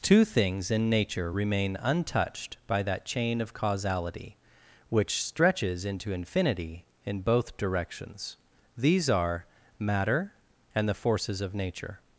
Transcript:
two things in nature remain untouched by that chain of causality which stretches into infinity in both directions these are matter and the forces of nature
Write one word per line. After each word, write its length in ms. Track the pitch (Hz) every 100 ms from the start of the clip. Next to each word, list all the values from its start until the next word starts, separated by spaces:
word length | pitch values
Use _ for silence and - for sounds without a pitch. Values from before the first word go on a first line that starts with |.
two 240 | - 208
things 460 | 220 - 95 95 90
in 180 | 110 110
nature 420 | 110 101 - 85
remain 480 | 95 104 101 98 95
untouched 720 | 120 170 165 113 90 - - - -
by 140 | 101
that 220 | 98 95
chain 360 | - 123 117 117
of 100 | 110
causality 880 | - 110 98 95 92 85 - 87 - _ - - - _
which 340 | 113 101 -
stretches 640 | - - 170 180 98 90
into 300 | 98 98 104
infinity 720 | 90 87 185 175 87 82 85 - _
in 140 | - 101
both 380 | 95 120 117 -
directions 800 | 98 92 82 - - - - - _ _ _ -
these 320 | 131 185 143
are 360 | 98 85 85 - _ _ _
matter 540 | 104 101 98 139 202 _ _ _ _
and 140 | 110 107
the 60 |
forces 480 | 98 120 107 - 95
of 120 | 98
nature 460 | 101 92 - - 98 _